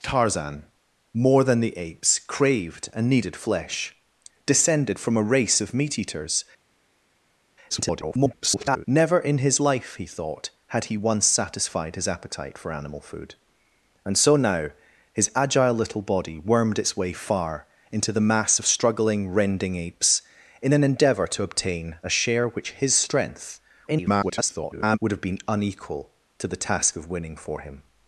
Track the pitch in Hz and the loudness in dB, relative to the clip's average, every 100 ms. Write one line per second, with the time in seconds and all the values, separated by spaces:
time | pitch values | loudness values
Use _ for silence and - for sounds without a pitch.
0 | - 135 113 92 73 71 - _ _ _ | 0 2 2 0 -6 -10 -16 _ _ _
1 | _ 113 131 135 131 117 113 87 85 80 | _ 2 6 6 6 2 2 -4 -10 -4
2 | - - - - 139 123 85 - - 113 | -2 -2 -4 0 2 2 -4 -10 -10 -2
3 | 117 131 95 - - 92 - - - _ | 2 2 0 -6 -2 -2 -2 -8 -8 _
4 | _ _ - _ - 135 - 151 127 95 | _ _ -20 _ 0 2 4 2 0 -2
5 | - 110 107 131 107 - 104 123 147 - | 0 0 2 2 2 0 0 -2 -2 -4
6 | 95 82 78 - - _ _ _ _ _ | -6 -8 -4 -4 -6 _ _ _ _ _
7 | _ _ _ _ _ _ _ - - 82 | _ _ _ _ _ _ _ -6 -4 -4
8 | 78 127 135 - - - - 135 - 143 | -4 0 0 0 -4 -2 4 6 6 6
9 | 160 175 139 143 135 123 143 131 - - | 6 4 4 2 4 4 4 2 -4 -12
10 | 85 - 78 76 - _ _ 117 - 107 | -10 -6 -6 -6 -10 _ _ -4 -2 -2
11 | 110 107 - - 98 98 - 92 80 95 | 0 2 2 2 -2 -4 -4 -4 -4 -4
12 | 92 85 - - 69 - 85 76 71 73 | -4 -4 -8 -10 -10 -10 -8 -8 -8 -12
13 | - 78 - - _ _ _ _ _ _ | -12 -14 -14 -20 _ _ _ _ _ _
14 | 101 98 147 147 120 87 76 - _ _ | -4 2 4 6 4 0 -4 -10 _ _
15 | _ - 101 127 135 139 127 117 107 107 | _ -4 -2 0 0 2 2 2 -2 -4
16 | 98 95 82 80 90 117 113 104 - - | -2 -2 -2 -10 0 2 2 0 -2 -4
17 | 92 87 - 101 82 76 - _ _ 107 | -6 -6 -2 -2 -2 -6 -12 _ _ -4
18 | 101 110 107 110 107 - - - 120 110 | -2 2 2 2 2 0 0 2 2 4
19 | 110 104 95 95 98 95 95 90 85 - | 0 0 0 2 2 0 -2 -4 -8 -2
20 | - - _ - - _ - 147 139 131 | 0 0 _ -20 -20 _ 2 4 4 4
21 | 143 101 85 - 98 - 95 87 82 82 | 4 4 -2 -2 -4 -2 -2 -4 -6 -10
22 | 90 - - 117 120 107 - - 135 123 | -4 -2 0 0 -2 -4 -10 -4 0 0
23 | - 143 78 - - - _ _ - 156 | 2 0 -2 -8 -16 -18 _ _ -2 -2
24 | 90 101 95 - - - - - 107 110 | 2 2 2 -2 -4 -4 -8 -2 0 2
25 | 110 101 95 95 - 104 101 95 - 73 | 0 -2 -4 -6 -4 -2 -2 -4 -8 -8
26 | - _ _ _ 98 92 - 98 - 85 | -10 _ _ _ -8 -6 -2 0 0 -4
27 | 80 90 82 80 - 76 76 69 _ _ | -8 -8 -8 -12 -10 -10 -10 -18 _ _